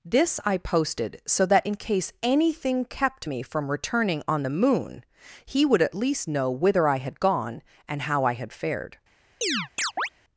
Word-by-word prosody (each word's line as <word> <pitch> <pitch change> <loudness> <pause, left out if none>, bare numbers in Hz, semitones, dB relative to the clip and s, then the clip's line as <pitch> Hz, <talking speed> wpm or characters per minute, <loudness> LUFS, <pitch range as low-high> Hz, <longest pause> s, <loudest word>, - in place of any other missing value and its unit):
This 270 - +2
I 205 -2 +2
posted, 165 -3 -2
so 190 - +4
that 195 0 +5
in 205 0 -2
case 200 -3 -2
anything 265 -1 +2
kept 265 - -2
me 130 -6 -5
from 145 +2 -4
returning 170 +2 -1
on 155 -2 +1
the 130 - -2
Moon, 230 - 0 0.4
he 275 +3 +2
would 255 - +5
at - - +3
least 250 - -2
know 135 -4 0
whither 175 +6 +3
I 140 -2 +3
had 130 0 -9
gone 125 - 0 0.3
and 145 -1 -5
how 145 -2 +1
I 120 -1 +2
had 120 -2 -10
fared. - - -6
180 Hz, 170 wpm, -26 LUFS, -, 0.4 s, that